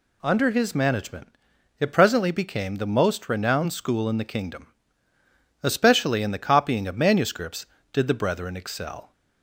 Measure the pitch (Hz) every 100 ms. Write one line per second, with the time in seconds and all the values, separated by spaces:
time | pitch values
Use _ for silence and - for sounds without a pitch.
0 | _ _ 135 214 269 220 220 143 135 113
1 | - - - _ _ _ _ _ 143 -
2 | 202 247 180 170 185 113 95 101 104 107
3 | 185 - - 110 110 135 165 - - 113
4 | 110 110 107 110 92 - - _ _ _
5 | _ _ _ _ _ _ 143 - 226 247
6 | - 110 107 98 - 143 147 113 95 95
7 | 170 208 123 - 82 - - _ _ -
8 | 131 120 98 87 90 92 - - 80 -
9 | - _ _ _